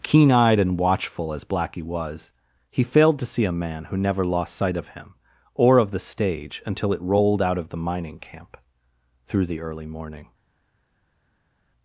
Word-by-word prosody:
Keen 150 -2 +7
eyed 115 -3 +6
and 90 -2 +1
watchful 90 -3 -1
as 75 - -8
Blackie 85 - -4
was 80 -2 -8 0.4
he 125 - +1
failed 155 +4 +5
to 125 - -4
see 115 -1 -1
a 95 - 0
man 80 -2 -6
who 95 - -6
never 95 -1 0
lost 90 -1 -2
sight 90 -2 -1
of 85 - -7
him - - -18 0.4
or 125 +1 +6
of 110 -5 +3
the 95 -2 -4
stage 90 -7 -4
until 100 - -2
it 90 - -4
rolled 100 +2 +2
out 90 -1 0
of 85 -2 -7
the - - -9
mining 85 -1 -6
camp - - -18 0.7
through 95 -3 0
the 85 -2 -6
early 80 -1 -9
morning. 80 -1 -12
90 Hz, 175 wpm, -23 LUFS, 80-105 Hz, 0.7 s, Keen